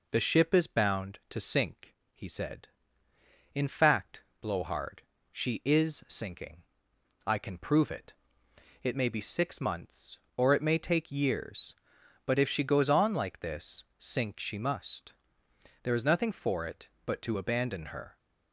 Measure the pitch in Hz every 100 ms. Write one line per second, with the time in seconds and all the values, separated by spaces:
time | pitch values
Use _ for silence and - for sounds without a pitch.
0 | _ 113 - 160 165 185 165 - 104 98
1 | 95 - _ 113 - 147 104 - - _
2 | _ _ 95 - 82 - - _ _ _
3 | _ _ _ _ _ 143 143 - 156 117
4 | - - _ _ 110 98 87 80 69 -
5 | _ _ _ - - 117 139 151 160 156
6 | - - 104 85 73 80 _ _ _ _
7 | _ _ - 107 - 90 - 151 151 -
8 | - _ _ _ _ - - _ 127 131
9 | 123 110 - - 170 - 120 85 92 -
10 | - - _ - 131 139 151 160 - 170
11 | - 139 139 104 - - - - _ _
12 | - _ - 131 139 - 139 143 139 151
13 | 214 180 95 - 85 76 - - _ _
14 | - - 110 - - 104 127 117 - -
15 | - _ _ _ _ _ - _ - 120
16 | 123 170 226 - 117 90 82 - - _
17 | - 107 - 104 95 120 123 95 78 -
18 | - _ _ _ _